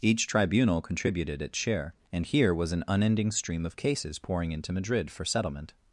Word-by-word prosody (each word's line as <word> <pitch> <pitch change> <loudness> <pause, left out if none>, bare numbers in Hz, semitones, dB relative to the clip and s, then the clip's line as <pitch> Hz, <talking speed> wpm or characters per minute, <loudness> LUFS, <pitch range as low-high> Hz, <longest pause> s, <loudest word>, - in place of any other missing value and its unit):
Each 110 +1 +4
tribunal 105 -3 +4
contributed 85 -3 -2
its - - -5
share, - - -1 0.2
and 85 -1 -2
here 140 - +4
was 85 0 -1
an 85 -1 -1
unending 105 +2 +3
stream 85 -6 -1
of 85 - -7
cases 140 - -2
pouring 85 -3 -3
into 80 +3 -6
Madrid 100 +6 -1
for - - -9
settlement. 75 +2 -2
90 Hz, 180 wpm, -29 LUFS, 85-110 Hz, 0.2 s, Each